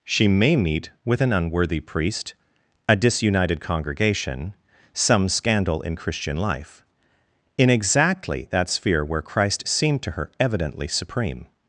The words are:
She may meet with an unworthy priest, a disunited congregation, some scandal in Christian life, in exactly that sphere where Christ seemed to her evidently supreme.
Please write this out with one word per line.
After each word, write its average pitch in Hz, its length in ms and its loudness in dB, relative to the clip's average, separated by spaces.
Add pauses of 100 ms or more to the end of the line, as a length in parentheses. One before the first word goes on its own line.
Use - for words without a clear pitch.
She - 240 0
may 104 280 4
meet 80 360 -2 (140)
with 120 160 0
an 127 120 2
unworthy 85 460 0
priest, 82 540 -4 (540)
a 107 80 6
disunited 98 640 2
congregation, 80 920 -2 (400)
some 98 340 2
scandal 95 540 0
in 82 140 -4
Christian - 400 -6
life, 78 480 -6 (760)
in 127 120 6
exactly 120 800 0
that 90 200 0
sphere 80 340 0
where 78 180 -2
Christ - 460 -2
seemed 147 360 0
to 85 80 -6
her - 180 -8 (100)
evidently 85 480 -2
supreme. 71 580 -6 (240)